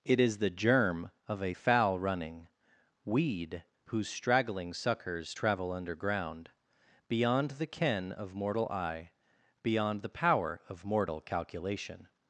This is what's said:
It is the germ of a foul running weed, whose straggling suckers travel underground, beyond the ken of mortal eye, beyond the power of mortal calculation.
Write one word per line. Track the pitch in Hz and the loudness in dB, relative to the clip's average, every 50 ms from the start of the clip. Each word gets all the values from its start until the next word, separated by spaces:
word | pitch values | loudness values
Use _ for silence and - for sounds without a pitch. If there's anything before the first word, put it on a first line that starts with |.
| _ | _
It | - 131 117 | 4 4 6
is | 127 117 107 101 | 6 4 4 2
the | 107 95 | -2 -2
germ | 90 90 101 117 127 131 113 92 85 85 87 95 _ _ _ | 0 2 4 6 6 6 4 4 0 -2 -6 -10 _ _ _
of | - 107 98 98 | -6 -4 -2 -2
a | 92 90 | -4 -4
foul | - - 127 120 120 113 98 95 90 | 0 4 4 6 6 6 4 2 0
running | 92 95 95 90 80 80 82 82 82 - _ _ _ _ _ _ _ _ _ _ _ | 0 -2 -2 -2 -4 -8 -10 -14 -18 -20 _ _ _ _ _ _ _ _ _ _ _
weed, | - 107 135 170 151 107 85 85 80 90 85 - _ _ _ _ | 0 2 2 2 0 -2 -4 -6 -6 -8 -12 -12 _ _ _ _
whose | - - 110 101 - | -4 -4 -2 -2 -4
straggling | - - - 123 120 131 127 113 98 95 90 87 87 | -8 -4 2 4 4 4 4 0 -4 -4 -6 -6 -8
suckers | - - 123 113 - - 92 87 85 82 - - | -2 0 0 0 0 -4 -6 -6 -6 -6 -8 -8
travel | - - 107 101 92 90 90 90 | 0 2 2 2 2 -2 -4 -4
underground, | 92 90 85 85 80 95 101 104 101 87 80 80 82 82 - _ _ _ _ _ _ _ _ _ _ _ _ | -4 -4 -6 -6 -4 -2 -2 -2 -2 -2 -4 -8 -10 -14 -18 _ _ _ _ _ _ _ _ _ _ _ _
beyond | 120 113 120 117 123 135 143 143 | 0 2 2 4 2 2 0 -2
the | 139 139 160 | -4 -6 -6
ken | 151 - - 170 147 110 95 92 92 | -6 -2 -2 0 0 0 0 -2 -6
of | - - 104 92 92 | -6 -8 -10 -8 -4
mortal | 98 101 101 104 113 113 | -2 -2 0 0 0 0
eye, | - 98 95 90 82 80 82 85 85 _ _ _ _ _ _ _ _ _ _ - | -2 -2 -4 -4 -4 -4 -6 -10 -16 _ _ _ _ _ _ _ _ _ _ -2
beyond | 117 110 110 107 107 107 104 | 0 0 2 2 0 -2 -4
the | 98 113 | -6 -10
power | - - 165 175 160 113 87 78 80 - _ | -6 0 2 4 4 4 2 -2 -4 -6 _
of | - 95 87 92 | -16 -16 -10 -4
mortal | 101 107 107 98 85 78 78 | 0 2 2 2 0 -2 -6
calculation. | _ - 92 85 80 - - 85 82 98 104 95 - - 90 92 92 _ _ _ _ | _ -4 -4 -4 -4 -6 -10 -6 -4 -4 -4 -4 -6 -10 -12 -14 -18 _ _ _ _